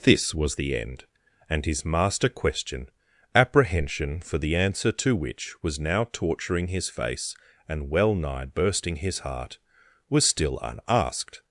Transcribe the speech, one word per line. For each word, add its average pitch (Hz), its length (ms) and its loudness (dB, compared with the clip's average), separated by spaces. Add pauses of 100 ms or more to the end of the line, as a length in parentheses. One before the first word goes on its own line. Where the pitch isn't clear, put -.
This - 300 6
was 76 220 0
the 69 200 -2
end, 58 300 -8 (420)
and 76 160 0
his 78 220 -2
master 85 420 2
question, - 640 -4 (460)
apprehension 82 840 4
for - 200 -4
the 76 160 0
answer 95 360 2
to 127 240 0
which 73 460 -6
was 76 180 -4
now 87 320 0
torturing 87 560 -2
his 90 220 -4
face - 460 -6 (340)
and 73 200 -4
well 101 260 4
nigh 69 300 -4
bursting 85 520 -2
his 90 220 -4
heart, 64 400 -10 (500)
was 147 160 4
still 69 340 0
unasked. 60 800 -2 (100)